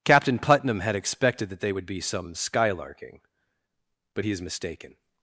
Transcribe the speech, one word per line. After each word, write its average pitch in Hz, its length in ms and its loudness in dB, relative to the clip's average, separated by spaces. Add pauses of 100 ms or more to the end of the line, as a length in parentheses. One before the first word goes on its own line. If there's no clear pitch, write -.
Captain 139 360 6
Putnam 135 400 4
had 101 160 -2
expected 113 540 0
that 95 100 -12
they 104 120 -2
would 95 140 -4
be 92 160 -6
some 87 320 -6
skylarking, 82 840 -2 (920)
but 101 120 -4
he 107 80 0
is 92 100 -2
mistaken. 82 540 -10 (280)